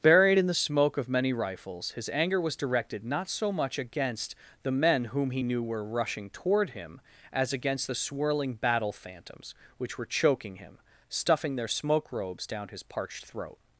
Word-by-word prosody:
Buried 190 +5 +10
in 185 - +6
the 180 - +1
smoke 145 -3 +3
of 130 -3 -3
many 130 0 +2
rifles 95 -5 -5
his 115 - -7
anger 175 +6 +2
was 160 -4 -1
directed 125 -5 -1
not 145 +10 -2
so 210 0 -1
much 150 -6 -2
against 130 -2 -3 0.3
the 135 - -1
men 135 -2 +4
whom 135 +2 -1
he 130 0 -1
knew 120 -1 0
were 115 -2 -4
rushing 105 -2 -3
toward 200 - +1
him 85 -1 -12 0.3
as 130 0 +1
against 135 0 -1
the 130 - -3
swirling 145 -1 -1
battle 115 -3 +2
phantoms 90 -3 -14 0.2
which - - -6
were - - -5
choking 105 -9 +2
him, 100 - -17 0.3
stuffing 140 -4 +2
their 115 -2 -3
smoke 150 +6 +1
robes 90 -2 -5
down 105 -2 -7
his - - -11
parched - - -7
throat. - - -10
130 Hz, 185 wpm, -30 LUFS, 115-150 Hz, 0.3 s, Buried